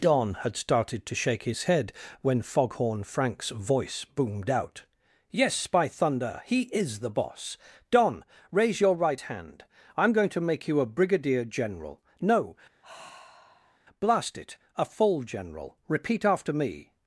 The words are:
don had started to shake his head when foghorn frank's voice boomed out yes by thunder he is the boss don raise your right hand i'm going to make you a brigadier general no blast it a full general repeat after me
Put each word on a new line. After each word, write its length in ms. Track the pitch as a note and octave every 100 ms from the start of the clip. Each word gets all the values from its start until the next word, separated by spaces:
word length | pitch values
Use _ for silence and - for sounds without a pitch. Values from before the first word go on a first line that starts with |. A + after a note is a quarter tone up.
don 320 | E3+ C#3+ A2
had 240 | F#2 B2 -
started 480 | - B2+ A2+ A2+
to 100 | -
shake 280 | - C#3 A2+
his 220 | - A2+
head 280 | - E3+ G#2 - - -
when 180 | C3+ B2+
foghorn 600 | - - B2+ - A#2+ G#2+
frank's 480 | G2+ - C3 - -
voice 520 | A2+ F#2+ C3+ - -
boomed 460 | - - B2 G#2 G2
out 360 | B2+ - - _ _ _ _ _
yes 380 | G#3+ C4 - -
by 200 | F3+ D3
thunder 540 | - D#3+ B2+ A#2+ -
he 180 | - B3+ -
is 280 | G#3+ D#3+ G#2
the 100 | A#2
boss 440 | G#2 - - - - - - _
don 340 | A#3+ G#3+ G#2+ - - _
raise 300 | F#3 A#3 F#3+
your 140 | G3
right 260 | F3 E3 C3+
hand 460 | - G#2+ E2+ - - _ - -
i'm 160 | G3+
going 160 | A3 G3+
to 200 | F3 E3+
make 200 | D#3 -
you 100 | D3
a 60 | A#2+
brigadier 580 | A#2 F#3 F#3+ C#3 B2+
general 580 | A#2 A#2+ A2+ F2 D2+ C#2+ _ _
no 340 | F#3 A3+ - - - _ - - - - - - - _ _ _ _ _
blast 380 | G3+ A3+ - -
it 200 | - - _ -
a 100 | D#3+
full 380 | - G#3+ E3
general 520 | A#2 G#2+ F2+ D#2 C#2 _ -
repeat 360 | D3+ - A3
after 280 | G#3 F3+ -
me 400 | D3 C3 D2 - _